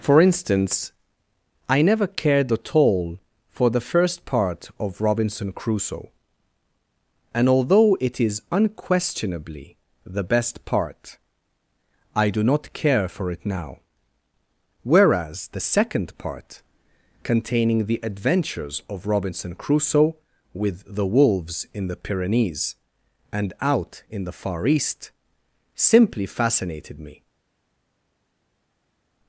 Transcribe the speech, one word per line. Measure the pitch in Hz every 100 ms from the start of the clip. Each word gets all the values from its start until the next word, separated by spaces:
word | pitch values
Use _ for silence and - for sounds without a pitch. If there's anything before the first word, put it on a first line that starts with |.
For | - 147
instance, | 185 175 - 98 95 - - _ _ _ _ _ _ _ -
I | 135
never | 165 214 202
cared | - 156 143 131
at | 113 -
all | 156 135 92 85 85 _ _ _
for | - 123
the | 117 -
first | 170 175 -
part | - 123 95 85 - _
of | 104 92
"Robinson | 110 107 110 - 101
Crusoe" | - - 107 - 82 - _ _ _ _ _ _ _ _ _ _ _ _
(and | 117 127
although | 131 131 202 220 190
it | 127 -
is | 113 101 _
unquestionably | 185 214 - - 180 - - 104 85 76 73 71 _ _ _ -
the | 95
best | 92 120 117 -
part, | - 113 80 - - - _ _ _ _ _ _ _ _ _ 107
I | 107
do | 104
not | 113 147 -
care | - 147 123 92
for | - 90
it | 87
now); | 104 92 76 - _ _ _ _ _ _ _ _ _ _
whereas | 120 170 190 92 78 90 -
the | 98 -
second | 196 233 - 87 -
part, | 80 65 - - _ _ _ _ _ _
containing | - 117 - 120 113 113 104
the | 117
adventures | 110 95 110 185 - - 73 73 -
of | 98 101
Robinson | 104 95 87 90
Crusoe, | 85 - 147 - 147 156 - _ _ _
with | - 104 92 - 95
the | 98
wolves | 117 139 95 82 85 -
in | 104 92
the | 87
Pyrenees, | - 95 92 117 104 78 - - _ _ _ _ _
and | 104 101 -
out | 139 127 85 - _
in | 104
the | 90 -
Far | 101 85 107
East, | 151 - - - _ _ _ _ _ _ -
simply | - 233 226 - 95
fascinated | - 117 - 90 78 - 76
me. | 76 71 _ _ _ _ _ _ _ _ _ _ _ _ _ _ _ _ _ _ _ _